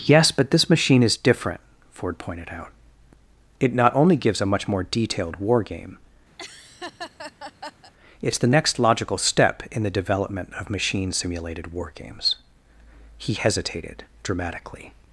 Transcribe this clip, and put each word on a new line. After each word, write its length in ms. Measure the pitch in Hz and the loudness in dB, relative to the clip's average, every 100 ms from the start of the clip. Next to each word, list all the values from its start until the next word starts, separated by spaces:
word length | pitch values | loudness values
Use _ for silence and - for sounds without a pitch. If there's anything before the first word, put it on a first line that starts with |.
"Yes, 260 | - 151 160 | 8 6 6
but 200 | - 127 | 2 2
this 180 | - - | 2 4
machine 340 | 160 - 131 | 2 6 6
is 120 | 113 | 6
different," 460 | - 131 117 95 85 _ _ _ | 4 2 2 0 -8 _ _ _
Ford 260 | - 92 85 | -8 -8 -6
pointed 320 | - 85 82 | -10 -12 -12
out. 220 | - 85 _ - _ _ _ _ _ _ _ | -14 -14 _ -20 _ _ _ _ _ _ _
"It 160 | 135 | 0
not 200 | 123 120 | 4 4
only 200 | 135 165 | 6 4
gives 260 | 147 113 98 | 6 2 0
a 60 | 98 | 0
much 200 | 98 - | 0 0
more 140 | 98 | -2
detailed 540 | 90 117 110 - 85 | -2 -2 -2 -4 -6
war 260 | 82 98 120 | -4 0 0
game. 380 | 98 85 92 101 _ _ _ - - - - - 349 _ 339 _ 302 _ 294 _ - _ - _ - - | 0 -10 -14 -20 _ _ _ -20 -18 -18 -20 -16 -16 _ -16 _ -18 _ -18 _ -16 _ -20 _ -20 -6
It's 160 | 127 - | -4 0
the 80 | 123 | 2
next 320 | 147 - - | 4 2 2
logical 400 | 117 113 107 95 | 2 2 0 -2
step 420 | - - 120 - - | 0 4 2 2 -8
in 120 | 117 | -4
the 80 | 104 | -2
development 600 | 98 92 98 98 98 87 - | -2 0 -2 -2 -6 -10 -12
of 120 | 92 | -8
machine 420 | 98 - 101 95 | -4 -2 -2 -2
simulated 580 | 87 90 85 82 82 82 | -4 -4 -6 -6 -10 -10
war 200 | 87 78 | -8 -10
games." 440 | - - 107 - - _ _ _ - - - - - | -12 -16 -6 -4 -4 _ _ _ -20 -20 -20 -20 -10
He 160 | - | -6
hesitated 680 | 107 113 98 - 87 - - - _ | 0 0 0 -4 -8 -12 -16 -20 _
dramatically. 720 | - 90 87 - - - - _ _ | -6 -4 -4 -10 -14 -18 -20 _ _